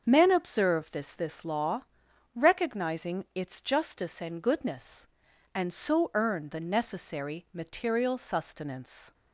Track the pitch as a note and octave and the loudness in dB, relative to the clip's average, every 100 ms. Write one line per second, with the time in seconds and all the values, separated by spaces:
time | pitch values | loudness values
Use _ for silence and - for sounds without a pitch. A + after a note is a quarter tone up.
0 | - C#4 F4+ F4+ - - F#3+ E3 D3+ D3+ | 6 8 8 6 2 2 4 4 0 -8
1 | C#3+ - D#3+ - E3 D3+ D#3 A3+ - _ | -8 -6 -6 -4 -4 -2 0 -2 -6 _
2 | _ _ _ A#3 D4+ F4+ - G3+ E3 D#3+ | _ _ _ 4 4 4 -2 -2 -4 -4
3 | F3 F#3 - - F3+ - - C#4 D#4+ - | -4 -6 -6 -6 -8 -8 0 0 0 -6
4 | E3+ - E3 E3 A3 D4+ A#3 C3 - - | -8 -6 -8 -2 0 0 -2 -8 -14 -20
5 | - _ _ _ _ F#3+ F3+ - - D#4 | -20 _ _ _ _ -4 -4 -2 2 2
6 | E4+ G#3+ A3+ F3+ D3 D#3+ E3 G#3 A#3 F#3 | 2 2 0 -2 -4 -8 0 0 -2 -10
7 | - D3+ C#3+ D#3+ _ F3 D#3+ - A#3 A3+ | -8 -6 -6 -8 _ -12 -10 -4 -2 0
8 | B3+ B3+ - F3 - - D3 C3 B2 - | 0 -2 -2 -4 -4 -10 -10 -10 -12 -16
9 | - _ _ | -16 _ _